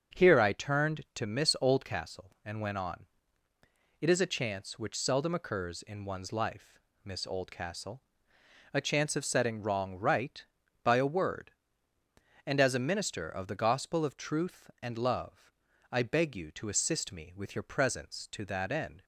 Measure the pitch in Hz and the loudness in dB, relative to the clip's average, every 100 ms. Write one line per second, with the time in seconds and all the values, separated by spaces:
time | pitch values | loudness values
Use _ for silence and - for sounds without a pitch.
0 | _ - 185 143 104 101 - 143 151 156 | _ 6 8 10 6 2 0 0 0 -2
1 | - - 110 117 160 - 131 135 - 95 | -10 -6 -4 0 0 4 4 4 2 -6
2 | 82 - 95 _ 107 107 104 101 90 85 | -6 -14 -18 _ -10 -4 -2 -2 -4 -8
3 | 101 _ _ _ _ _ _ _ _ _ | -16 _ _ _ _ _ _ _ _ _
4 | 151 180 180 - 117 98 - - 107 - | 2 2 2 0 -2 -4 -8 -8 -6 -2
5 | - 135 165 170 - 101 87 85 - 104 | 2 2 2 -4 -4 -4 -4 -8 -12 -10
6 | 98 92 92 110 107 - - _ _ _ | -6 -8 -4 -2 -2 -4 -20 _ _ _
7 | 101 92 - 95 90 - 87 82 98 131 | -12 -8 -6 -6 -6 -8 -8 -8 -10 -12
8 | _ _ _ _ _ - - 139 - 147 | _ _ _ _ _ -20 -6 -4 0 0
9 | 151 151 - 135 120 110 104 98 95 92 | 2 -2 0 2 2 0 0 0 0 0
10 | 117 143 131 - - _ _ _ 120 123 | 2 2 0 -10 -20 _ _ _ 4 4
11 | 139 180 147 - - _ _ _ _ _ | 4 0 -2 -2 -12 _ _ _ _ _
12 | _ _ _ - - 139 135 123 131 202 | _ _ _ -14 -2 4 4 4 -2 -2
13 | 180 - 80 - 95 98 110 131 - 165 | -4 -6 -8 -8 -8 0 2 2 0 -2
14 | 151 - - 156 180 - - _ 120 117 | -2 -4 -4 -2 -2 -8 -20 _ -8 0
15 | 123 104 82 _ _ _ _ _ _ 123 | 0 0 -4 _ _ _ _ _ _ -2
16 | 117 151 165 101 78 - 107 95 - 80 | 2 2 0 -2 -10 -8 -2 0 0 -2
17 | - 90 78 90 98 113 - - 131 - | -4 -10 -12 -10 -6 -6 -4 0 2 0
18 | 73 - - - 104 95 95 151 98 78 | -8 -14 -12 -10 -4 -4 -2 -4 -4 -10